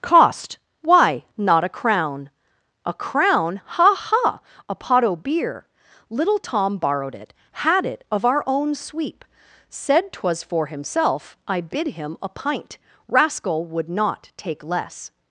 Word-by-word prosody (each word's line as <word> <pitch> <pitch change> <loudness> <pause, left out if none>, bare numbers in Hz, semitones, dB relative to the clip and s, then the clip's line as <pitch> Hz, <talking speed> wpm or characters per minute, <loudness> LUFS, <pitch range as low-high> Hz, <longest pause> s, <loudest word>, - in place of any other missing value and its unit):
"Cost? 340 -1 +5 0.2
Why, 350 +2 +6
not 180 -6 +4
a 180 - -1
crown." 155 - -1 0.6
"A - - -2
crown? 170 +4 +1
ha! 385 +4 +5
ha! 440 +4 +1 0.3
a - - -5
pot 250 -1 +3
o' 205 -6 +2
beer! 290 - -4 0.4
Little 330 - +1
Tom 200 - -1
borrowed 140 -5 -2
it; - - -16 0.3
had 365 +4 +3
it - - -7
of 210 +1 -1
our 270 +4 +3
own 285 +3 0
sweep. 305 +2 -7 0.5
Said 330 +7 +1
'twas 170 -2 -3
for 165 -1 -2
himself. 150 - -2
I 190 -3 -1
bid 295 - -4
him 160 - -9
a 195 - -7
pint; 285 +10 -6 0.3
rascal 230 - +2
would 165 -1 -5
not 210 +4 -2
take 160 -6 -8
less." 175 +3 -6
205 Hz, 145 wpm, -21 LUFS, -, 0.6 s, Why